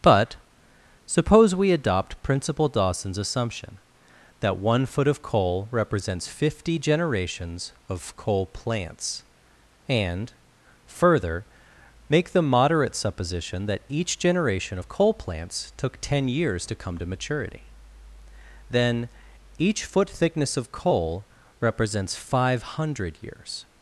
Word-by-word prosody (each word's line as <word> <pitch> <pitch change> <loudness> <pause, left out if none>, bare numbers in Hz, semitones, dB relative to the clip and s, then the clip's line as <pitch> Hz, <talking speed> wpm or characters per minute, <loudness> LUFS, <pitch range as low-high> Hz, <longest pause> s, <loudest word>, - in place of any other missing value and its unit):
But, - - +7 0.7
suppose 215 -1 +7
we 195 0 +4
adopt 105 - +1
Principal 140 +2 +1
Dawson's 95 -3 -1
assumption, 115 +2 -4 0.6
that 95 -1 0
one 115 +7 +2
foot 140 +2 0
of 145 -2 +2
coal 95 -2 0
represents 105 -6 -2
fifty 155 +3 -2
generations 95 - -1
of 95 -4 -8
coal 95 -3 -1
plants; 110 -7 -5 0.6
and, 105 -3 -1 0.6
further, 110 - +3 0.6
make 165 +3 +4
the 185 - +5
moderate 140 0 +4
supposition 90 0 -4
that 100 -2 -3
each 160 +6 -1
generation 165 - +1
of 90 - -9
coal 205 +3 +4
plants 90 - -8
took - - -5
ten 140 -3 0
years 140 - -1
to 115 - -6
come 90 -3 -9
to 85 +1 -8
maturity 140 +11 -6 1.1
then, 120 -1 +2 0.5
each 205 +7 +1
foot 195 +1 +2
thickness 155 -5 0
of 125 - -5
coal 85 - 0 0.4
represents 110 -4 0
five 125 -2 +1
hundred 120 - -5
years. - - -10
120 Hz, 120 wpm, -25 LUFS, 95-150 Hz, 1.1 s, But